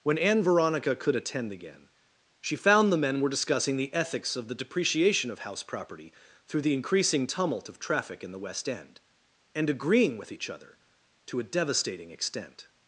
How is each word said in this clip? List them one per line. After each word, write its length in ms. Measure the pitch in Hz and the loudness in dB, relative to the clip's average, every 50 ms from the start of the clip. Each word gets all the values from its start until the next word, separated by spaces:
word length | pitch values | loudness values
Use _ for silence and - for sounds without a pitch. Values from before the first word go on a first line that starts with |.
| _ | _
When 140 | 147 147 | 2 2
Ann 240 | 160 165 196 220 220 | 4 4 4 4 4
Veronica 540 | 190 180 175 170 160 160 160 151 - 143 127 | 4 6 6 6 6 4 2 2 0 0 -2
could 200 | - - 151 131 | 2 2 0 0
attend 360 | 117 - - - 135 120 107 | 0 -2 -4 -4 -4 -4 -4
again 360 | 101 87 87 78 71 73 71 _ _ _ _ _ _ _ _ _ _ _ - | -8 -10 -12 -16 -16 -18 -20 _ _ _ _ _ _ _ _ _ _ _ -8
she 120 | - 151 | -6 -6
found 360 | 135 - 196 208 214 214 202 | 2 6 6 8 8 8 6
the 60 | 180 | 4
men 240 | 160 143 135 139 139 | 4 2 2 2 2
were 80 | 139 139 | 2 0
discussing 480 | 139 135 - - 143 127 - 143 135 | 0 -2 0 0 0 0 2 0 0
the 160 | 135 135 135 - | -2 -2 -2 -2
ethics 420 | 170 160 - - 117 - - - | -4 -2 -2 -4 -6 -4 -4 -6
of 120 | 131 113 | -6 -6
the 80 | 110 127 | -8 -8
depreciation 760 | - 131 - - 180 170 - - 156 170 202 202 - - 120 | -8 -8 -6 -4 -2 -2 0 2 4 4 4 2 2 -2 -4
of 120 | 104 - | -8 -8
house 200 | - 107 98 - | -10 -10 -10 -10
property 500 | - - - 104 92 - 92 78 78 82 _ - - - - - _ | -10 -8 -8 -8 -8 -10 -12 -14 -14 -18 _ -20 -20 -20 -20 -20 _
through 160 | - - 151 143 | -4 -4 0 2
the 100 | 156 143 | 2 0
increasing 540 | 135 123 - 190 196 175 - - 139 127 | 0 0 2 2 2 2 2 2 0 0
tumult 440 | 123 - 185 185 165 123 98 - - | 0 -2 -2 0 0 0 -4 -6 -10
of 120 | - - | -14 -14
traffic 420 | - - 156 139 - - 92 - | -4 -2 -2 -2 -2 -6 -12 -12
in 80 | - 90 | -12 -12
the 80 | 92 95 | -10 -10
West 300 | 101 92 90 - - 135 | -10 -8 -8 -6 -6 -6
End, 320 | 123 90 73 - - - _ _ _ _ _ _ _ _ _ _ _ | -6 -6 -12 -18 -20 -20 _ _ _ _ _ _ _ _ _ _ _
and 120 | 156 156 151 | -2 0 0
agreeing 480 | 143 120 - 156 208 247 240 156 117 | -2 -2 2 4 6 6 6 4 2
with 140 | 104 90 - | -4 -10 -12
each 180 | - - - - | -10 -10 -8 -10
other 300 | 82 76 73 - - _ _ _ _ _ _ _ _ _ _ | -10 -12 -14 -20 -20 _ _ _ _ _ _ _ _ _ _
to 140 | - - 123 | -4 -4 -4
a 40 | 113 | -4
devastating 680 | 101 - 175 165 143 123 - - 117 95 85 85 82 | -2 -2 0 0 2 0 0 0 -2 -6 -8 -12 -14
extent. 560 | 80 - - - - 123 92 69 - - - _ _ _ _ | -10 -8 -8 -6 -6 -8 -10 -10 -18 -20 -20 _ _ _ _